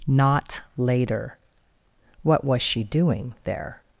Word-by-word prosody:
Not 135 Hz, +1 st, +3 dB, 0.2 s
later. 125 Hz, -3 st, -1 dB, 0.9 s
What 155 Hz, -2 st, +4 dB
was 130 Hz, -3 st, +1 dB
she 115 Hz, -2 st, +2 dB
doing 145 Hz, 0 st, 0 dB
there?" -, -, -7 dB
130 Hz, 105 wpm, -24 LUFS, 125-145 Hz, 0.9 s, What